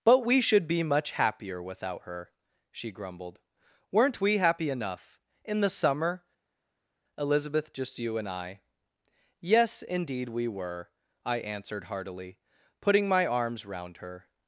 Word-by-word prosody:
"But 245 +3 +9
we 250 +1 +4
should 205 -7 +5
be 170 +1 +1
much 150 -2 +1
happier 95 -4 -1
without 95 0 -8
her," 90 0 -10 0.4
she 115 - -7
grumbled. 90 -3 -11 0.5
"Weren't 235 +6 +4
we 205 +1 +3
happy 165 -4 +3
enough 105 -8 -6 0.2
in 210 0 -2
the 200 -1 +4
summer, 175 +1 +2 0.9
Elizabeth 150 +1 0
just 130 0 -4
you 115 -1 -3
and 105 -3 -5
I?" 90 +1 -8 0.8
"Yes, 225 +5 +4
indeed 140 -9 -4
we 120 +1 -2
were," 90 -5 -7 0.3
I 120 -1 0
answered 105 -1 -6
heartily, 95 -2 -9 0.4
putting 205 0 +4
my 185 -1 +5
arms 120 - -1
round 90 -3 -10
her. 90 0 -13
120 Hz, 140 wpm, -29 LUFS, -, 0.9 s, But